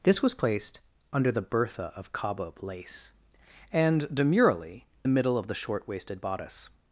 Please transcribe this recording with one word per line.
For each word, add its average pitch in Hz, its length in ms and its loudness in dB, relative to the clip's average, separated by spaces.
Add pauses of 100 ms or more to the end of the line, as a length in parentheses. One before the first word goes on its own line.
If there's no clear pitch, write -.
This 196 180 4
was 254 120 2
placed - 460 -2 (340)
under 131 180 4
the 113 100 0
bertha 110 540 -2
of - 160 -12
cobweb 98 520 -6
lace, 92 480 -12 (600)
and 160 420 2
demurely 139 760 2 (140)
the 135 60 0
middle 127 300 4
of 107 100 -2
the 107 60 -4
short - 340 -6
waisted 95 320 -8
bodice. 92 500 -8 (220)